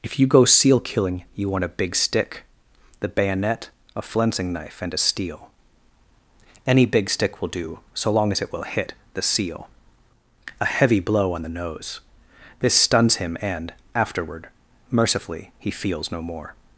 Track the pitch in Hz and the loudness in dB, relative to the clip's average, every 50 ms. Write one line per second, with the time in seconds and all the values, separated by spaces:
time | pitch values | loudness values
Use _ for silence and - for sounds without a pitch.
0 | - - - - 131 131 147 135 123 - - - - 135 135 120 - - - 113 | -8 -6 0 2 4 6 8 8 8 8 6 6 6 6 4 4 2 -2 -2 0
1 | 98 90 92 90 - - - - 101 98 95 92 90 85 - - 98 87 90 - | 0 0 -2 -6 -8 -12 -8 -6 -4 -2 0 -2 -2 -4 -2 -4 -4 -2 0 -2
2 | - - - 110 104 - - - - _ _ _ _ _ _ _ _ _ - _ | -2 0 0 0 -2 -2 -8 -20 -20 _ _ _ _ _ _ _ _ _ -10 _
3 | - 98 - - 101 98 95 95 101 107 113 - - - _ _ _ _ _ 107 | -8 -2 0 0 0 0 0 0 0 0 -2 -4 -6 -20 _ _ _ _ _ -10
4 | - - - 110 113 113 110 - 92 90 87 80 76 - - - 92 87 - - | -10 -2 0 2 2 2 0 0 -4 -4 -4 -6 -8 -12 -10 -8 -8 -6 -4 -2
5 | - - - - 95 85 76 - - - _ _ _ _ _ _ _ _ _ _ | -2 -2 -2 -2 -6 -6 -8 -12 -18 -20 _ _ _ _ _ _ _ _ _ _
6 | _ _ _ _ _ _ _ _ _ _ _ - _ 131 127 131 123 107 113 113 | _ _ _ _ _ _ _ _ _ _ _ -8 _ 4 6 6 6 6 4 0
7 | 98 98 - - 107 98 - - - 85 - 92 82 80 82 - _ _ _ - | 2 0 -2 0 0 -2 -2 -4 -8 -6 -6 -8 -8 -8 -10 -14 _ _ _ -4
8 | - 110 107 110 107 104 95 - - - - 82 - - - - - - - _ | -2 0 2 2 2 2 0 0 -4 -4 -6 -10 -10 -4 -4 -4 -4 -4 -10 _
9 | _ _ _ 95 - - - - 101 85 78 - - - _ _ _ _ _ _ | _ _ _ -4 -4 -2 -2 -2 -2 -4 -6 -12 -14 -18 _ _ _ _ _ _
10 | _ _ _ _ _ _ _ _ _ - - - - - - - 143 117 117 98 | _ _ _ _ _ _ _ _ _ -20 -6 -4 -4 -4 2 2 4 4 4 2
11 | 87 - 107 104 98 92 87 82 82 82 82 87 87 85 78 - - - - - | 2 0 0 2 2 0 -2 -4 -6 -8 -8 -8 -8 -8 -8 -10 -12 -12 -14 -14
12 | _ _ _ _ _ _ _ - - - - _ - 123 - - - - 131 117 | _ _ _ _ _ _ _ -20 -20 -20 -8 _ 0 2 2 2 2 4 4 6
13 | 117 113 - - 92 82 82 - - 101 90 82 82 - - - _ - _ 117 | 6 4 2 0 -2 -6 -6 -6 -6 -6 -6 -6 -8 -10 -12 -16 _ -6 _ -2
14 | 110 - - 95 85 78 80 82 - - _ _ _ _ _ _ _ _ 123 117 | -2 0 -2 -6 -6 -6 -10 -14 -14 -18 _ _ _ _ _ _ _ _ 2 2
15 | 117 110 - - - - 82 82 95 - _ - - 104 - - - 101 90 78 | 2 2 0 -4 -4 -6 -10 -10 -12 -16 _ -8 -8 -8 -6 -4 -4 -4 -4 -4
16 | 78 - 90 85 82 85 85 80 76 - - _ _ _ _ | -6 -8 -8 -8 -8 -8 -10 -10 -12 -14 -18 _ _ _ _